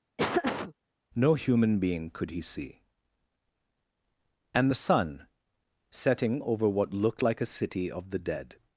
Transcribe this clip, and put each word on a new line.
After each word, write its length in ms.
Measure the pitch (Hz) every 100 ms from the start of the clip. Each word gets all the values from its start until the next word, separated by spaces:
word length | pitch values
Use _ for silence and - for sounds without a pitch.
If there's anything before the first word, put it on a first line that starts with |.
| _ - - 349 262 - - _ _ _ _
No 200 | 117 135
human 440 | 151 - 120 113 104
being 300 | 92 85 82
could 220 | - 85
he 100 | 82
see, 400 | 82 - - - _ _ _ _ _ _ _ _ _ _ _ _ _ _ _ _ _
and 160 | 123 131
the 60 |
sun 520 | 127 - 156 85 71 - _ _ _ _ _ _
setting 500 | - 139 123 113 135
over 260 | 139 110 107
what 260 | 98 98
looked 300 | 98 110 -
like 180 | 120 117
a 60 | 117
city 440 | - 110 92 87
of 200 | 80 95
the 80 | 95
dead. 380 | 87 76 65 - _